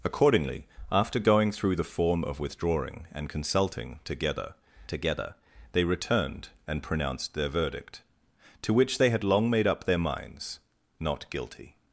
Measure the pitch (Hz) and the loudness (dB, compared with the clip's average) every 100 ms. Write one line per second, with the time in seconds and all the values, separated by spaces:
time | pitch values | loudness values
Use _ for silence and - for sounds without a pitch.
0 | - - 147 110 69 62 - - - 98 | -6 4 4 6 0 -6 -12 -16 0 0
1 | 107 123 107 107 107 101 98 85 80 - | 2 2 4 6 4 2 0 0 -2 0
2 | 85 85 76 71 71 - 85 80 69 - | 2 2 -2 -4 -8 -2 0 0 -2 -10
3 | 78 71 76 76 73 95 98 - 62 62 | -12 -10 -6 -6 -2 0 0 -2 -10 -14
4 | - 73 - - - - _ - - 78 | -10 -4 -2 -2 -8 -14 _ -20 -8 -4
5 | 82 78 - - _ - - 90 87 90 | -2 -2 -6 -12 _ -20 -2 0 2 0
6 | - 120 69 67 - _ - 76 - 80 | 0 0 0 -8 -16 _ -6 -6 -2 -2
7 | 71 65 - 78 73 78 76 - - - | -2 -4 -6 -4 -2 0 -2 -4 -14 -20
8 | _ _ _ _ - - - 110 131 - | _ _ _ _ -20 -8 0 4 2 4
9 | 127 113 98 98 117 113 101 - - 87 | 2 4 4 4 4 4 2 2 0 2
10 | 80 65 - - - - _ _ _ _ | 0 -2 -8 -14 -14 -14 _ _ _ _
11 | 80 71 - 69 62 - - _ _ | -4 -4 -6 -8 -8 -12 -18 _ _